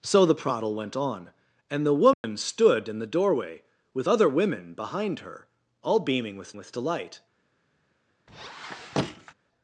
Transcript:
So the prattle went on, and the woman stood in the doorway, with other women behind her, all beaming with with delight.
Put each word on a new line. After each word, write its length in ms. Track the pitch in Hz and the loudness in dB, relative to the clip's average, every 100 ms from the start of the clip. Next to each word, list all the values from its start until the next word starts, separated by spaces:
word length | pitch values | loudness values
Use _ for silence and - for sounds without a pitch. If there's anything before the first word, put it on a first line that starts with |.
So 220 | - 196 | 4 6
the 100 | 180 | 6
prattle 380 | 151 135 117 110 | 4 0 -4 -2
went 220 | 107 104 | -4 -6
on, 340 | 131 139 101 87 _ _ _ _ | -4 -4 -6 -12 _ _ _ _
and 160 | 147 | -2
the 80 | 147 | 2
woman 440 | 147 240 269 113 104 | 6 6 4 -2 -6
stood 520 | - - 220 117 110 | -8 4 4 4 0
in 100 | 107 | -8
the 80 | 110 | -4
doorway, 540 | 160 202 143 85 82 _ _ _ | 0 2 0 -4 -12 _ _ _
with 160 | 131 139 | -4 0
other 200 | 220 180 | 4 6
women 460 | 139 202 110 87 | 4 2 -2 -8
behind 460 | 85 110 160 208 160 | -10 -8 -4 -4 -6
her, 280 | 90 - - _ _ _ | -10 -16 -20 _ _ _
all 180 | 147 214 | 0 0
beaming 360 | 147 127 113 98 | 2 -2 -2 -10
with 180 | 90 104 | -14 -16
with 180 | 95 | -12
delight. 480 | 120 135 165 87 - _ _ _ _ _ _ _ _ _ _ _ - - - - - - - - - - _ _ _ | -6 -4 -4 -8 -16 _ _ _ _ _ _ _ _ _ _ _ -20 -18 -16 -14 -14 -4 -2 -2 -8 -20 _ _ _